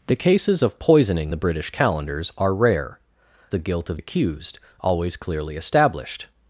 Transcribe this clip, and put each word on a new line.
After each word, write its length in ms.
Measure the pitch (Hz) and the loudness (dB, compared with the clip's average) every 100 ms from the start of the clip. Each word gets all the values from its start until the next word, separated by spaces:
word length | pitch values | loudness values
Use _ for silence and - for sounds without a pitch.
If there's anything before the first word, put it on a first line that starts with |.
| - | -2
The 80 | |
cases 480 | 131 175 190 - 185 | 0 4 2 2 2
of 160 | 113 - | 0 0
poisoning 540 | - 156 104 85 76 | 6 6 6 0 -2
the 60 | 80 | -2
British 340 | 90 80 - | -2 -2 -6
calendars 600 | - 131 78 73 73 82 - | 0 0 0 -4 -6 -8 -2
are 160 | 98 | 0
rare, 460 | 95 117 85 65 - _ _ _ _ _ | 4 2 2 -4 -14 _ _ _ _ _
the 80 | 95 | -4
guilt 300 | 80 87 - | -2 -4 -4
of 100 | 80 | -10
accused 640 | - 185 104 73 - - _ _ | -6 -2 -2 -2 -12 -16 _ _
always 340 | 92 87 87 - | -2 0 -2 -6
clearly 400 | - 78 76 76 | -6 -6 -6 -8
established. 720 | - 151 151 78 64 - - _ | 0 2 2 0 -10 -14 -14 _